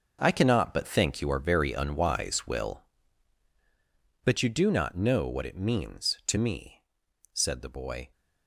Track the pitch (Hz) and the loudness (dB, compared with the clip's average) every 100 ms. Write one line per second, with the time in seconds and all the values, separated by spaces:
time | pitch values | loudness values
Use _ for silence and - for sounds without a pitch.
0 | _ _ 151 - 131 120 85 82 - - | _ _ 0 4 6 6 4 -4 0 2
1 | 80 - 73 69 71 87 71 60 71 73 | 2 2 -2 0 2 2 2 -2 -4 0
2 | 85 60 50 - - 58 52 50 _ _ | 0 0 -4 -6 -4 -4 -4 -8 _ _
3 | _ _ _ _ _ _ _ _ _ _ | _ _ _ _ _ _ _ _ _ _
4 | _ _ - 127 123 113 202 139 71 85 | _ _ -2 0 0 0 0 2 -2 0
5 | 110 127 65 65 65 - 101 117 58 50 | 0 2 0 -4 -6 -6 -2 -2 -4 -6
6 | - - - 107 117 71 - _ _ _ | -4 -4 -2 -2 -2 -4 -12 _ _ _
7 | _ _ _ - - 64 69 67 65 62 | _ _ _ -4 -4 -4 -10 -10 -10 -10
8 | 65 _ _ _ | -12 _ _ _